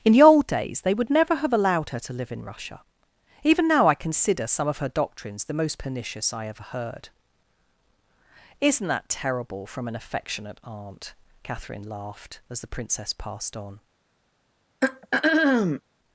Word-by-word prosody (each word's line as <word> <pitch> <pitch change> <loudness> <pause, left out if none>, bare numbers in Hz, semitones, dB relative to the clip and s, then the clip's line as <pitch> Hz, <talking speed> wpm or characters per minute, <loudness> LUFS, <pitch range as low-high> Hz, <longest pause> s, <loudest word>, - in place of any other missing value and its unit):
In 220 - +7
the 255 - +9
old 305 -2 +10
days - - -3
they 185 - +2
would 240 +3 -2
never 325 +3 +4
have 305 -3 -2
allowed 185 -8 +2
her 120 - -6
to 130 - -9
live 125 -1 -8
in 120 - -9
Russia. - - -13 0.6
Even 320 +2 +5
now, 310 - +6
I 155 - +6
consider 160 - 0
some 145 +5 +1
of 150 - -2
her 135 - -4
doctrines 105 -5 -5
the 155 - -8
most 155 -2 -2
pernicious 120 -5 -4
I 110 -1 -8
ever 105 0 -13
heard." 120 0 -10 1.5
"Isn't 275 -10 +4
that - - -3
terrible 120 -7 -4
from 120 -2 -8
an 115 - -9
affectionate 105 -2 -8
aunt!" 105 -4 -14 0.3
Catherine 100 +2 -11
laughed, 105 0 -13
as - - -4
the - - -15
Princess - - -3
passed - - -7
on. 100 0 -14
130 Hz, 155 wpm, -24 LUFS, -, 1.5 s, old